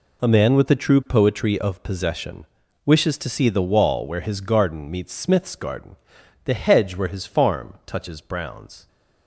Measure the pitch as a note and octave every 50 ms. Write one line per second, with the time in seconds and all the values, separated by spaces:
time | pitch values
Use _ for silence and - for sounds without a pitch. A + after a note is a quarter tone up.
0 | _ _ _ _ - A#2 A2+ G#2+ G#2 A#2+ C3+ C#3 C#3 - D#3 B2 - - C#3 C#3
1 | C3+ _ - A2+ G2+ G#2 - - - G#2+ G#2 - - G2+ F2+ - _ - F#2+ E2+
2 | F2+ E2 D#2+ - - - F#2 - - _ _ _ _ _ _ _ _ C#3+ D3+ D#3
3 | - E3 C#3 - - B2 - - C#3 A#2 F#2+ G2 F#2 F2+ G2+ G#2+ F#2+ D2+ C2+ A#1
4 | A#1 C#2 E2+ F2 D#2+ G#2+ G#2 F#2+ F#2+ F#2+ A2 A2 G2+ E2+ D#2+ D#2 D2 C#2+ F2 F2+
5 | F2 - - - - - F#3 F3+ - - - _ - C#2 C2 - - - - _
6 | _ _ _ - _ _ _ _ _ - B2+ - - G#3+ G3+ B2+ G2+ F#2 F2+ F#2
7 | G2 E2+ F2+ F#2+ - - _ D3+ C#3 A2 E2 C2+ A1+ G#1 - _ _ - - F#2
8 | - F2+ E2 D2+ _ _ F#2 F2 E2 C2 G#1 G#1+ G#1 - - - _ _ _ _
9 | _ _ _ _ _